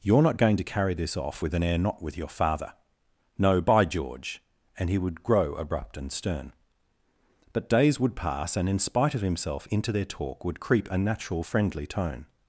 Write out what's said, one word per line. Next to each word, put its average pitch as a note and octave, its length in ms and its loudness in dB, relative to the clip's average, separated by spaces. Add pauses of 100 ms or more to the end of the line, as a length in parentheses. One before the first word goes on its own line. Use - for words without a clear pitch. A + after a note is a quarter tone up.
You're A2 200 6
not D#3 160 4
going A2 200 6
to - 60 -2
carry F#2+ 300 0
this E2 220 -4
off C#2+ 280 -4
with D#2+ 120 -2
an E2+ 100 0
air E2+ 140 2
not F#2+ 240 -2
with D2+ 160 -8
your D#2+ 120 -8
father! D#2 440 -2 (640)
No, F#2+ 240 4
by G#2+ 240 4
George!" C2 560 -8 (360)
And F2 120 -2
he G2 80 2
would F2+ 260 -4
grow F#2 320 2
abrupt D2+ 420 -6
and C2+ 140 -10
stern. D2+ 420 -6 (1000)
But - 180 -6
days C3+ 300 4
would B2 160 0
pass D2+ 400 -4
and F#2 140 0
in G2 100 0
spite C#3+ 360 0
of A#2 60 -4
himself E2+ 460 -4
into G#2+ 240 -2
their G2+ 160 -2
talk - 400 -8
would E2+ 140 -4
creep - 320 0
a F#2 80 0
natural G2 440 -2
friendly F2 460 -2
tone. D2+ 380 -6 (240)